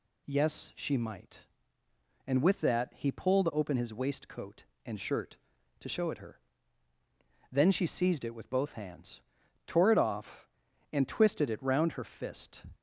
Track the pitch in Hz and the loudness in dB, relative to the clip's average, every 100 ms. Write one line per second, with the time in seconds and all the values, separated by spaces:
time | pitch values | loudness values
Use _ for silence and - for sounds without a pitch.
0 | _ _ - 139 156 - - - - 135 | _ _ -2 2 2 0 -10 -10 -2 0
1 | 113 95 - - - _ _ _ _ _ | 0 -8 -14 -20 -20 _ _ _ _ _
2 | _ _ - 131 156 196 147 117 127 - | _ _ 0 2 4 4 2 2 -2 -2
3 | 143 - 185 196 175 147 147 127 120 110 | -4 0 2 4 2 0 0 0 -2 -2
4 | 131 139 - - 101 - - _ - 104 | -4 -4 -10 -12 -12 -14 -20 _ -10 -8
5 | - 131 92 - _ _ _ _ 131 - | -2 -4 -4 -16 _ _ _ _ -8 -4
6 | 175 123 87 - _ _ _ _ _ _ | -4 -4 -12 -18 _ _ _ _ _ _
7 | _ _ _ _ _ 131 175 185 170 - | _ _ _ _ _ 4 4 4 -2 2
8 | 185 156 117 117 - 131 143 - 95 85 | 0 0 -4 -8 -4 -2 -2 -8 -10 -14
9 | 98 - _ _ _ _ - 170 196 202 | -18 -20 _ _ _ _ 0 4 6 6
10 | 113 101 - - _ _ _ _ _ 147 | 4 -2 -8 -20 _ _ _ _ _ 0
11 | 135 - 214 - 135 107 131 135 165 - | 0 4 4 4 -2 0 0 2 0 -2
12 | 113 - 113 - - - - - | -10 -8 -8 -8 -14 -14 -18 -18